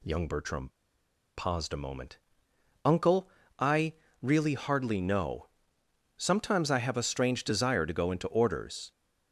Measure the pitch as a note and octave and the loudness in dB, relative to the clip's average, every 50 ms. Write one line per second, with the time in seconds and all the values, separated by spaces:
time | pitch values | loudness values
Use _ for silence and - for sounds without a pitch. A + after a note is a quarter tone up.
0 | - F2+ D#2 E2+ E2+ C#2+ D2 D2 - - E2 C#2+ C2 C2 _ _ _ _ _ _ | -4 -4 -2 -2 -2 -2 -4 -6 -4 -6 -6 -6 -8 -10 _ _ _ _ _ _
1 | _ _ _ _ _ _ _ - - F#2 F2 E2+ D#2 - E2+ D2+ C#2 C2+ C#2 B1+ | _ _ _ _ _ _ _ -4 -2 -2 -2 -2 -4 -6 -6 -6 -6 -8 -8 -10
2 | B1+ C2 - _ _ _ _ _ _ _ _ _ _ _ _ _ _ C3+ E3 E3 | -12 -14 -18 _ _ _ _ _ _ _ _ _ _ _ _ _ _ 4 4 6
3 | - F3 F3+ F#3+ F3+ _ _ _ _ _ _ - C3 C#3 D3+ D#3 D#3+ D#3+ - _ | 6 4 4 4 0 _ _ _ _ _ _ -2 0 2 2 2 0 -2 -4 _
4 | _ _ _ _ - B2 D3 D#3 D3+ D#3 C#3+ - - - C#3+ C#3 B2+ A#2 A2 F#2+ | _ _ _ _ 0 2 2 2 2 0 -2 -2 0 0 0 0 0 0 0 0
5 | F2+ F#2 G2+ G2+ E2+ C#2 B1 A#1+ - _ _ _ _ _ _ _ _ _ _ _ | 2 2 2 2 0 -2 -4 -8 -10 _ _ _ _ _ _ _ _ _ _ _
6 | _ _ _ - - - F3+ G#3+ - - G#3+ F3+ D#3+ C#3 C#3+ B2 A#2 C3 A#2 B2 | _ _ _ -6 0 0 0 0 2 0 0 0 2 2 0 0 0 -2 -2 -2
7 | A#2 - - - B2+ B2 B2 A2+ - - A2 G2 A#2+ B2+ B2+ F#2+ D#2 D#2 E2+ E2+ | -4 -2 0 0 2 2 0 -2 -2 -2 0 0 0 0 2 0 0 0 0 -2
8 | E2+ F2+ F#2 F2+ - - - A2 A#2 A2 D2+ A#1+ G#1 - - - - - _ _ | 0 0 -2 -4 -6 -2 2 2 2 2 0 -4 -8 -10 -12 -14 -14 -16 _ _
9 | _ _ _ _ _ _ | _ _ _ _ _ _